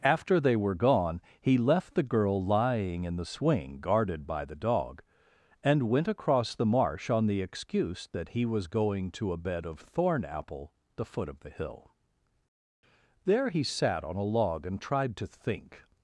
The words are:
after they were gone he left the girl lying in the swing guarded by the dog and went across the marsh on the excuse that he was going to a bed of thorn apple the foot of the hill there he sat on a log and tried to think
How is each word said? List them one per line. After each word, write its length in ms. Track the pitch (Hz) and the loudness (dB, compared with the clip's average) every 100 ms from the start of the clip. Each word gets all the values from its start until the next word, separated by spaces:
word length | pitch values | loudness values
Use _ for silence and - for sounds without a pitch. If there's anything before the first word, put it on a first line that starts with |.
after 360 | 139 160 - 185 | 4 2 2 2
they 160 | 139 | 4
were 200 | 113 101 | 4 2
gone 460 | 87 120 120 85 87 _ _ | 2 4 4 2 -4 _ _
he 180 | - 131 | 2 4
left 380 | 117 170 - | 4 2 2
the 80 | - | -4
girl 400 | 131 117 101 98 | 0 2 2 2
lying 600 | 92 104 123 117 95 87 | 2 2 2 0 -2 -2
in 120 | 87 | -4
the 100 | 87 | -4
swing 540 | 85 - 147 127 67 69 | -6 -2 2 2 -2 -8
guarded 460 | 80 107 104 95 | 2 2 2 -4
by 200 | 73 78 | -4 -6
the 100 | 71 | -6
dog 460 | 76 110 113 64 - _ _ _ _ _ _ | -4 0 0 -2 -10 _ _ _ _ _ _
and 260 | - 147 117 | 2 2 4
went 180 | 127 170 | 2 0
across 480 | 214 - 135 113 | -2 2 2 0
the 100 | - | 0
marsh 440 | 113 123 95 82 - | 2 4 2 -2 -2
on 180 | 113 110 | 2 2
the 140 | 101 | 0
excuse 680 | 92 - - 208 120 95 - | -4 -10 -4 -2 -2 -4 -8
that 180 | 92 80 | -8 -4
he 160 | 120 | -2
was 220 | 120 110 85 | 0 -2 -2
going 440 | 113 107 98 92 | 0 0 0 -4
to 200 | - 104 | -4 -4
a 60 | 85 | -4
bed 280 | 90 87 | -4 -4
of 140 | 82 78 | -6 -12
thorn 460 | - - 180 156 | -8 -2 0 0
apple 480 | 71 76 - 69 73 _ _ | -4 -8 -10 -12 -14 _ _
the 100 | - | -10
foot 240 | - - 80 | -8 -6 -8
of 120 | 69 | -10
the 80 | - | -16
hill 420 | - 71 60 - _ _ _ _ _ _ _ _ _ _ _ _ _ | -8 -8 -8 -20 _ _ _ _ _ _ _ _ _ _ _ _ _
there 240 | - 220 269 | 0 2 2
he 160 | 160 | 0
sat 400 | 135 - 127 85 | -2 0 0 0
on 120 | 76 90 | -4 -4
a 80 | |
log 420 | 101 113 101 80 90 | 0 2 2 0 -6
and 140 | 98 | -8
tried 360 | - 139 135 98 | -2 -2 -2 -6
to 80 | - | -10
think 560 | - - 101 - - _ _ | -8 -6 -6 -10 -20 _ _